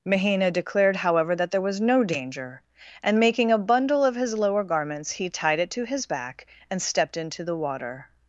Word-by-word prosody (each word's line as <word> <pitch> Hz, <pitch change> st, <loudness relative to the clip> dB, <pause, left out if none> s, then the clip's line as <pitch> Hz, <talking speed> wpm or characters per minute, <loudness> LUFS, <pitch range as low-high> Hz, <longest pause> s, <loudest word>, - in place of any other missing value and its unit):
Mahina 195 Hz, 0 st, +2 dB
declared, 195 Hz, +2 st, +2 dB
however, 175 Hz, -2 st, +1 dB
that 175 Hz, -1 st, -2 dB
there 195 Hz, -, +1 dB
was 195 Hz, +1 st, -3 dB
no 250 Hz, +3 st, +4 dB
danger, 130 Hz, -, -6 dB, 0.4 s
and 205 Hz, +2 st, +3 dB
making 230 Hz, 0 st, +4 dB
a 225 Hz, -, +6 dB
bundle 255 Hz, +7 st, +2 dB
of 260 Hz, -2 st, +3 dB
his 245 Hz, -2 st, -2 dB
lower 205 Hz, -1 st, +1 dB
garments, 150 Hz, -4 st, -3 dB
he 185 Hz, -2 st, -5 dB
tied 155 Hz, -2 st, 0 dB
it 175 Hz, +1 st, 0 dB
to 245 Hz, -, -4 dB
his 265 Hz, +1 st, -4 dB
back 125 Hz, +1 st, -7 dB, 0.2 s
and 190 Hz, -1 st, -4 dB
stepped 170 Hz, -, 0 dB
into 160 Hz, +1 st, -7 dB
the 170 Hz, 0 st, -4 dB
water. 135 Hz, -4 st, -7 dB
190 Hz, 195 wpm, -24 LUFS, 160-220 Hz, 0.4 s, a